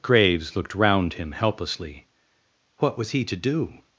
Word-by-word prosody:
Graves 95 -10 +4
looked - - -4
round 100 -4 +3
him 80 -4 -8
helplessly. 95 -6 -4 0.7
What - - 0
was 115 -1 -4
he 130 -1 0
to 95 - -4
do? 135 - -3
100 Hz, 150 wpm, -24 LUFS, 85-115 Hz, 0.7 s, Graves